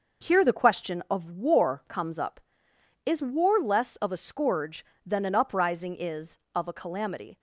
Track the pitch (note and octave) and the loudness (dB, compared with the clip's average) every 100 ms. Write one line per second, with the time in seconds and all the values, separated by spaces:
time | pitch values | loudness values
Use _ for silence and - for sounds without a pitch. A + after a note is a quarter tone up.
0 | _ _ - F4+ D4 - A#3 - - F3 | _ _ 2 4 4 6 4 4 -6 -8
1 | - F#3+ E3+ F3 B3+ D4+ D#3+ C#3 _ F#3+ | -2 -4 -4 -4 4 4 4 0 _ -6
2 | E3 D#3+ B2+ - _ _ _ _ _ _ | -4 -4 -6 -8 _ _ _ _ _ _
3 | - D#4+ C4 C#4+ F4+ G#4+ B3 G3+ A#3+ - | -2 -2 -2 2 4 2 2 0 0 -4
4 | G3+ F3+ - - C#4+ F3 D3+ - - _ | -4 -4 -8 -2 0 0 -4 -10 -18 _
5 | F3+ G3+ G3 G3 B3 G3 F3 F3 F3+ F3+ | -4 -2 0 0 0 0 0 -2 -8 -6
6 | F3 D#3 D#3 - _ F3 E3+ - F3 F#3 | -6 -6 -10 -14 _ -6 -6 -10 -8 -6
7 | G#3+ B2 G#2 F#3+ | -6 -6 -12 -18